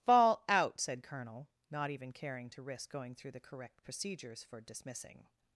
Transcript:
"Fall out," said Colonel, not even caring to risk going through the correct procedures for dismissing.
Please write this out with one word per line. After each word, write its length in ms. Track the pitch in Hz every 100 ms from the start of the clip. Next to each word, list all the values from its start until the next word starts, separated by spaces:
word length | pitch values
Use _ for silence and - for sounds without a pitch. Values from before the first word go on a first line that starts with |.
"Fall 380 | - 247 226 - -
out," 300 | 196 156 -
said 220 | - 127
Colonel, 460 | - 139 117 113 143 _ _
not 220 | 151 143
even 200 | 139 131
caring 380 | 123 147 127 120
to 100 | -
risk 280 | 135 127 -
going 260 | 147 123
through 160 | 123 139
the 80 | 123
correct 440 | - 135 120 _
procedures 600 | - - 202 175 123 113
for 160 | - 117
dismissing. 680 | 110 110 131 120 - - - _ _